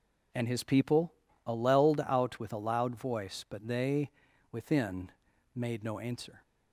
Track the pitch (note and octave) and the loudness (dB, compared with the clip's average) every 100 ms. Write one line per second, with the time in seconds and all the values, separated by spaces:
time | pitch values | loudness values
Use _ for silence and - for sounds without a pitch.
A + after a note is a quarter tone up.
0 | _ _ _ B2 A#2 B2 - C3+ - D#3 | _ _ _ -4 -2 -4 2 2 6 2
1 | E3+ _ _ _ - A#2 B2 C3+ D3+ D3 | 2 _ _ _ -6 0 6 8 6 4
2 | C3+ B2+ B2 - A2+ G#2+ G#2+ A#2 B2 A2+ | 2 0 0 -4 -8 -6 -2 0 -2 -4
3 | C3 A#2 F#2+ - - G#2+ A2 A#2+ C3 C#3+ | -4 -4 -6 -12 -12 -12 -4 -2 0 0
4 | C#3 _ _ _ _ A#2 - D3+ G#2+ F#2 | -2 _ _ _ _ -12 0 0 0 -6
5 | F2 _ _ _ _ B2 A#2+ A2+ A2 G#2 | -10 _ _ _ _ -6 -6 -4 -6 -6
6 | A#2 A#2+ - - _ _ _ | -6 -8 -10 -18 _ _ _